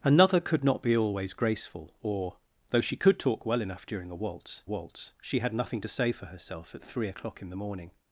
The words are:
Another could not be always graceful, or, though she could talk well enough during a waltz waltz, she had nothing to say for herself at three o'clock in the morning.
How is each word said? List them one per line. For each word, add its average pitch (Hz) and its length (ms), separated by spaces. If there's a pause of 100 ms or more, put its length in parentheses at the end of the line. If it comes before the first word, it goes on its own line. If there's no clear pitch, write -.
Another 175 360
could 156 240
not 139 180
be 117 160
always 101 360
graceful, 107 580 (100)
or, 98 360 (340)
though 120 100
she - 160
could 190 220
talk - 260
well 117 160
enough 95 240
during 90 240
a 87 60
waltz 87 480
waltz, 90 580
she - 160
had 113 160
nothing 113 260
to 107 80
say 120 240
for - 140
herself 87 480
at - 100
three 113 240
o'clock - 320
in 92 100
the 90 60
morning. 95 380 (200)